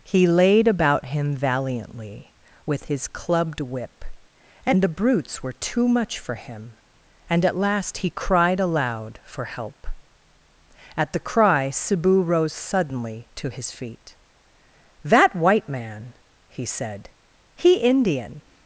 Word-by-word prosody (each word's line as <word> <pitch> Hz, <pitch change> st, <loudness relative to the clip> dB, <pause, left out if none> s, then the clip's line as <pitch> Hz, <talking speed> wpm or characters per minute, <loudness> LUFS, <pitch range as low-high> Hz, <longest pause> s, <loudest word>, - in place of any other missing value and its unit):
He 185 Hz, -2 st, +3 dB
laid 190 Hz, +6 st, +5 dB
about 165 Hz, -10 st, +3 dB
him 145 Hz, +1 st, -3 dB
valiantly 125 Hz, -5 st, -5 dB, 0.3 s
with 150 Hz, -2 st, -4 dB
his 145 Hz, -4 st, -4 dB
clubbed 165 Hz, -3 st, -2 dB
whip, 130 Hz, -3 st, -9 dB, 0.6 s
and 190 Hz, -, +3 dB
the 195 Hz, -, +3 dB
brutes 190 Hz, -, -1 dB
were 130 Hz, -1 st, -6 dB
too 240 Hz, -, -1 dB
much 240 Hz, -3 st, 0 dB
for 125 Hz, -, -7 dB
him, 110 Hz, 0 st, -15 dB, 0.5 s
and 170 Hz, +2 st, +2 dB
at 180 Hz, -, +1 dB
last 200 Hz, 0 st, -1 dB
he 185 Hz, -, -2 dB
cried 180 Hz, +2 st, +2 dB
aloud 125 Hz, -, -2 dB
for -, -, -9 dB
help. -, -, -11 dB, 1.1 s
At -, -, -1 dB
the -, -, -1 dB
cry 180 Hz, -12 st, +3 dB
Sibou 190 Hz, +5 st, +2 dB
rose 165 Hz, -3 st, 0 dB
suddenly 120 Hz, -, -4 dB
to 140 Hz, -, -6 dB
his 125 Hz, -1 st, -7 dB
feet. 120 Hz, -3 st, -14 dB, 0.9 s
"That 150 Hz, +5 st, +6 dB
white 185 Hz, +2 st, +3 dB
man," 115 Hz, -2 st, -10 dB, 0.3 s
he -, -, -9 dB
said. -, -, -7 dB, 0.5 s
"He 355 Hz, +1 st, +6 dB
Indian!" 225 Hz, -, +1 dB
160 Hz, 130 wpm, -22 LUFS, 125-190 Hz, 1.1 s, That